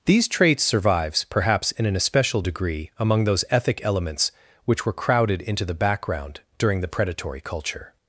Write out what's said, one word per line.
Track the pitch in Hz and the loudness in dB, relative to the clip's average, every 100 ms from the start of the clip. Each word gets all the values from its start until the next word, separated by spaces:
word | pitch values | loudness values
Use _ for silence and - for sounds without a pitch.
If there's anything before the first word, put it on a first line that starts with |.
These | - 220 226 | 4 4 2
traits | - 170 143 | 2 4 4
survives | - 110 95 87 78 - | 0 2 2 2 0 -4
perhaps | - 107 92 104 - | -2 0 2 0 -2
in | - | -2
an | 110 | 0
especial | 95 - 139 123 110 | 0 2 0 2 0
degree | 92 82 90 78 78 - | -2 -2 -4 -4 -8 -4
among | 110 110 104 | 0 2 2
those | 95 - | 0 2
ethic | 123 - 110 | 0 0 -2
elements | 110 95 85 78 - _ _ _ | -2 -2 -2 -4 -4 _ _ _
which | - 117 117 | -2 0 0
were | |
crowded | - - 120 110 92 | -2 2 2 4 0
into | 85 101 87 | -2 -4 -4
the | |
background | 82 101 101 - 80 71 - _ _ | 0 0 0 -4 -6 -6 -14 _ _
during | 110 95 | 0 0
the | 87 | -2
predatory | - 95 82 78 69 | -2 -2 -2 -8 -10
culture. | - 82 - - - _ | -8 -8 -8 -10 -16 _